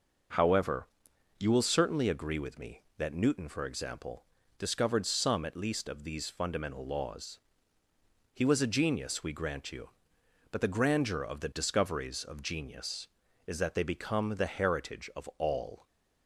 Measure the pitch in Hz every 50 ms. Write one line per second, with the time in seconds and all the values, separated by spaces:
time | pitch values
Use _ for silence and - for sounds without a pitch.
0 | _ _ _ _ _ _ - - 85 85 95 95 92 - 73 64 - _ _ _
1 | _ - _ _ _ _ _ _ 98 107 117 123 120 - - - 170 - 160 151
2 | 131 104 80 69 71 76 80 76 71 64 - - 60 57 - - _ _ _ -
3 | 78 76 71 85 101 - - - 82 76 - 82 71 67 64 - - 62 62 69
4 | - 64 62 - _ _ _ _ _ _ _ _ 98 - - - 120 113 120 110
5 | 92 - - - - 139 120 90 76 80 - 85 101 110 107 - - - 71 73
6 | 73 80 78 76 - - - - 87 87 82 78 76 73 67 67 65 65 71 71
7 | 69 58 - - - - - _ _ _ _ _ _ _ _ _ _ _ _ _
8 | _ _ _ _ _ _ _ - 127 135 147 135 143 120 95 131 156 165 139 82
9 | 65 - - - - 80 76 - 82 76 71 71 - - 67 64 57 - _ _
10 | _ _ _ _ _ _ _ _ _ _ - - - 101 90 107 127 143 147 151
11 | 143 110 92 73 67 57 71 73 76 76 - - 78 - - 107 98 92 82 71
12 | 65 65 67 - - - 78 73 69 - 87 80 71 64 - 60 - - - -
13 | - _ _ _ _ _ _ _ _ - 90 78 90 82 - 90 90 76 85 -
14 | - - 110 107 107 107 107 95 98 - - - 95 95 85 73 - - 60 -
15 | - - - - 71 - _ _ 78 76 69 64 57 - - - _ _ _ _
16 | _ _ _ _ _